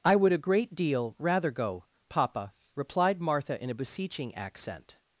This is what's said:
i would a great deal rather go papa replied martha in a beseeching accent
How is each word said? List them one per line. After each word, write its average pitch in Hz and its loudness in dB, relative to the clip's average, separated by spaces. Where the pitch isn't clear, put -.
i 190 6
would 196 6
a 175 4
great 190 0
deal 131 0
rather 170 0
go 104 -4
papa 117 -2
replied 180 0
martha 147 -2
in 127 -6
a 120 -4
beseeching 135 -8
accent 95 -12